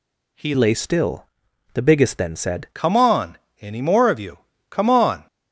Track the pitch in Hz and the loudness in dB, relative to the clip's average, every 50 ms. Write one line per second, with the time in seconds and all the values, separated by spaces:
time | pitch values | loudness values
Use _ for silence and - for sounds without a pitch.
0 | _ _ _ _ _ _ _ _ - 151 143 135 120 107 113 - - - 170 170 | _ _ _ _ _ _ _ _ -6 -2 0 2 2 2 2 0 -2 -2 -2 0
1 | 139 87 65 - - _ _ _ _ _ _ _ _ _ _ 120 123 147 160 143 | 0 -2 -4 -8 -14 _ _ _ _ _ _ _ _ _ _ 0 4 4 4 4
2 | 131 - - - 92 82 80 - - 95 87 - - _ _ - - 165 202 240 | 4 0 0 -6 -6 -6 -6 -8 -6 -6 -6 -6 -8 _ _ -4 -4 0 2 2
3 | 254 240 202 131 95 80 80 _ _ _ _ _ - 104 104 117 131 156 190 226 | 2 2 2 0 -4 -8 -14 _ _ _ _ _ -14 -12 -8 -6 -2 0 2 2
4 | 247 226 160 110 101 90 76 _ _ _ _ _ _ _ - - 208 233 254 247 | 2 2 0 -2 -8 -12 -12 _ _ _ _ _ _ _ -6 -2 0 2 4 4
5 | 220 139 98 - - _ _ _ _ _ | 2 2 -2 -6 -12 _ _ _ _ _